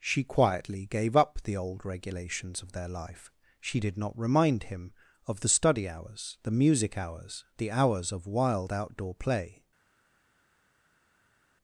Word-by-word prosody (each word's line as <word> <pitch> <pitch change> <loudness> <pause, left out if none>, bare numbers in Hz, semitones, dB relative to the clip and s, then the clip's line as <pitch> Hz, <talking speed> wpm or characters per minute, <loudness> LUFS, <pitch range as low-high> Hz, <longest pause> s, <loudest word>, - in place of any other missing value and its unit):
She 140 - +1
quietly 100 -6 +1
gave 110 +1 -1
up 150 0 +5
the 105 -3 -3
old 90 +2 -7
regulations 90 -1 -6
of 95 0 -17
their 90 -2 -8
life; 90 -1 -11 0.3
she 125 - -2
did 105 -2 -3
not 105 +2 -5
remind 130 - +4
him 90 -1 -12 0.3
of 105 -4 -5
the 120 - +2
study 105 - +6
hours, 105 +7 -11
the 110 - -4
music 125 -2 +4
hours, 85 -4 -8
the 110 -2 -3
hours 115 -7 +2
of 95 -2 -8
wild 105 -3 0
outdoor 100 -2 -5
play. 110 -5 -4
100 Hz, 145 wpm, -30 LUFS, 90-115 Hz, 0.3 s, study